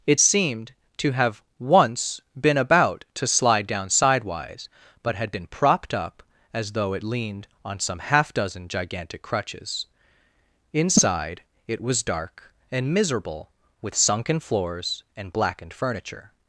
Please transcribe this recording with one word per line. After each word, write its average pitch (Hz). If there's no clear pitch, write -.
It 147
seemed 127
to 147
have 123
once 127
been 147
about 135
to -
slide 110
down 98
sidewise, 104
but 113
had 104
been 87
propped -
up 92
as 110
though 101
it 95
leaned 107
on 101
some 90
half 147
dozen 92
gigantic 90
crutches. -
Inside 92
it 113
was 120
dark -
and 131
miserable, 123
with 107
sunken 117
floors 90
and 98
blackened -
furniture. -